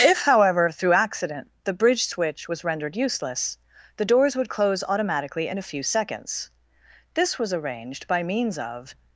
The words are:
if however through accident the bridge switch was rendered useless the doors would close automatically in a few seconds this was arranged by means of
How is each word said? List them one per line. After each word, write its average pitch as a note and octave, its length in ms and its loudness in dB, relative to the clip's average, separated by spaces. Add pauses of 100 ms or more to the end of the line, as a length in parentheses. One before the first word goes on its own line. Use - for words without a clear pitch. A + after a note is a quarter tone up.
if F4+ 200 6
however F#3 480 6
through F3+ 220 2
accident F3 580 0 (120)
the F#3+ 120 -2
bridge A#3 300 4
switch - 440 -4
was E3+ 160 -6
rendered D#3 320 -4
useless G3 600 -4 (400)
the G#3+ 80 -2
doors B3+ 320 4
would B3+ 120 -2
close G3 360 0
automatically E3 640 -2
in G3 100 -6
a F#3+ 140 -10
few C#3+ 100 -6
seconds C3+ 720 -6 (640)
this F4 240 -2
was G#3+ 120 -2
arranged C3+ 560 -6
by F3 140 0
means F#3+ 380 -2
of B2 340 -10 (220)